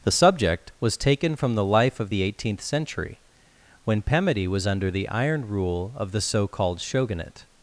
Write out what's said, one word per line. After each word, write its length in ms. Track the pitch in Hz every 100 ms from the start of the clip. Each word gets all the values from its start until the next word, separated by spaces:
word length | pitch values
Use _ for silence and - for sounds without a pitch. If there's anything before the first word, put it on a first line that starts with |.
The 80 | -
subject 600 | - 175 185 92 85 - -
was 180 | 117 -
taken 380 | 139 139 165
from 180 | 156 127
the 100 | 110
life 360 | 98 107 127 -
of 100 | 101
the 160 | 101
eighteenth 380 | 95 104 113 101
century 580 | - 147 151 - - - _ _ _ _ - -
when 180 | - 107
Pemedy 460 | - 156 190 110 90
was 200 | 98 98
under 240 | 98 95
the 180 | 92 98
iron 380 | 110 143 156 110
rule 460 | 101 92 87 95 135
of 160 | 98
the 80 | 104
so 260 | - 110 101
called 320 | - 92 90
Shogunate. 680 | - 135 127 87 - - - _